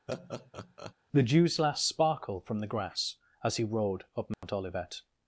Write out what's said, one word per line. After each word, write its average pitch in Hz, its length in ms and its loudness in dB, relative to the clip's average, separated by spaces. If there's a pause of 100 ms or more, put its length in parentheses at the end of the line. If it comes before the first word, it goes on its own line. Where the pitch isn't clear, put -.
(1120)
"The 143 100 6
dew's 160 360 4
last 147 300 0
sparkle 151 500 0
from 104 220 -4
the 107 80 -4
grass - 480 -4 (260)
As 113 140 0
He 117 80 0
rode 104 400 0 (120)
up 117 140 -4
Mount - 240 -6
Olivet. 92 480 -4 (260)